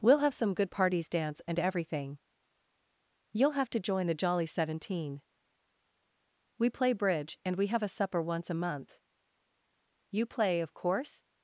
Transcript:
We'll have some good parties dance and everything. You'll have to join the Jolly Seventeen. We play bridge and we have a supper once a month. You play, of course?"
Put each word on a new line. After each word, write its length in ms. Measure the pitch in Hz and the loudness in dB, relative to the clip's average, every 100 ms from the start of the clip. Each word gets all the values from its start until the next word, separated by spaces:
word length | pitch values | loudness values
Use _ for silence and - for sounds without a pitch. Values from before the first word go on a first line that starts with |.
We'll 160 | 208 285 | 8 6
have 160 | 285 | 4
some 220 | - 214 | 2 0
good 160 | 185 196 | 0 -2
parties 400 | - 185 180 165 | 2 2 2 0
dance 320 | 165 151 147 - | -2 -2 -6 -4
and 140 | 170 | 0
everything. 600 | 180 185 160 151 139 143 _ _ _ _ _ _ _ _ _ _ _ | 0 -2 -4 -4 -6 -10 _ _ _ _ _ _ _ _ _ _ _
You'll 180 | 214 277 | 2 2
have 180 | 277 262 | 2 -2
to 80 | 226 | -2
join 260 | 180 190 175 | 0 0 0
the 80 | |
Jolly 320 | 156 180 175 165 | 0 0 0 -2
Seventeen. 760 | - 160 156 - 180 151 139 _ _ _ _ _ _ _ _ _ _ _ _ _ _ | -2 -4 -4 -4 -4 -4 -8 _ _ _ _ _ _ _ _ _ _ _ _ _ _
We 120 | 233 | 0
play 240 | - 254 | 2 0
bridge 440 | 226 202 165 147 - | 2 2 0 -4 -6
and 140 | 185 180 | -4 0
we 80 | 202 | 0
have 140 | 220 | 0
a 60 | 208 | -2
supper 340 | - 196 175 | -2 -2 0
once 280 | 160 170 165 | -2 -4 -2
a 40 | |
month. 460 | 165 175 147 135 - _ _ _ _ _ _ _ _ _ _ _ | -4 -2 -4 -10 -20 _ _ _ _ _ _ _ _ _ _ _
You 160 | 202 233 | -4 -4
play, 360 | - 202 170 | 0 0 2
of 120 | 165 | -2
course?" 500 | - 175 196 294 - _ _ | -4 -2 -2 -4 -12 _ _